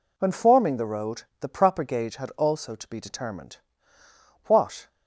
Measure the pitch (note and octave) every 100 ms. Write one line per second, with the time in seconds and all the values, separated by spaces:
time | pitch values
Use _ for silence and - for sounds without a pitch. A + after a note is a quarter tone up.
0 | _ _ F#3+ - A3+ B3+ G3 B2+ A2 G#2+
1 | G#2+ A#2 - _ C#3+ - F#3+ F#3 C#3 A#2+
2 | A#2 A#2+ C3 - D3+ D#3 - A2 - A2+
3 | G2+ - A#2+ F#2 C#2 - _ _ _ _
4 | _ _ _ _ - G#3+ - - - _